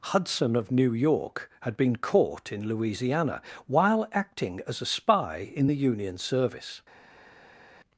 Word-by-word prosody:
Hudson, 155 -10 +1
of 120 +2 -1
New 130 -1 +4
York, 145 +7 0
had 120 -4 -6
been 125 -3 +2
caught - - +1
in 105 0 -6
Louisiana, 125 +7 -1 0.3
while 200 +11 +4
acting 195 - -3
as - - -6
a - - -6
spy - - +1
in 135 -1 +2
the 145 +1 +2
Union 105 -10 -1
service. 130 +4 -2
130 Hz, 135 wpm, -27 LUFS, 115-150 Hz, 0.3 s, New